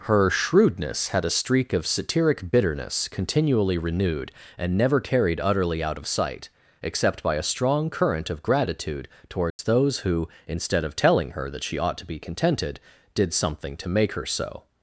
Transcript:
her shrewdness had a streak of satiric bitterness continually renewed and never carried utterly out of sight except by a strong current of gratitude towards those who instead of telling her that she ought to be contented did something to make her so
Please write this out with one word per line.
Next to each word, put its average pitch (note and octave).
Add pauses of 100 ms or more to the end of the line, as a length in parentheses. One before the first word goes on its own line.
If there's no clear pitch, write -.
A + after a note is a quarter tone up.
her G2+
shrewdness G2+
had F2+
a E2+
streak -
of F2
satiric C#3
bitterness D#2
continually G#2
renewed E2 (260)
and F2+
never C3
carried F2+
utterly F2
out D#2
of D#2
sight C#2 (320)
except -
by D#2
a D#2
strong D3
current F2+
of D#2
gratitude E2 (200)
towards E2+
those B2+
who E2 (180)
instead E2+
of D2+
telling C#3
her C#2
that C2+
she -
ought E2
to F2
be D#2+
contented F2 (360)
did F#2+
something D2+
to -
make G2+
her C#2+
so - (200)